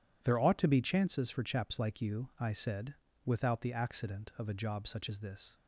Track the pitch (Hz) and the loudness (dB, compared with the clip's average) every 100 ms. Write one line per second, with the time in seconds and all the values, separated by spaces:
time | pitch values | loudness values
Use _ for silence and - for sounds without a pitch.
0 | _ _ - 120 143 196 160 135 - 185 | _ _ 2 6 6 6 6 4 4 2
1 | 190 - 123 - 113 127 104 - 110 - | 2 0 -2 -2 -2 -2 -2 -2 -2 0
2 | 110 107 127 - 117 107 - 101 123 - | -2 -2 -6 -4 -4 -2 -2 -4 -6 -10
3 | _ _ - 120 127 117 120 120 123 - | _ _ 0 2 2 0 -2 -2 -2 -2
4 | 104 98 110 - 107 101 113 104 107 110 | -6 -6 -8 -6 -6 -2 -2 -4 -6 -6
5 | - 101 104 95 - - | -6 -6 -8 -10 -14 -16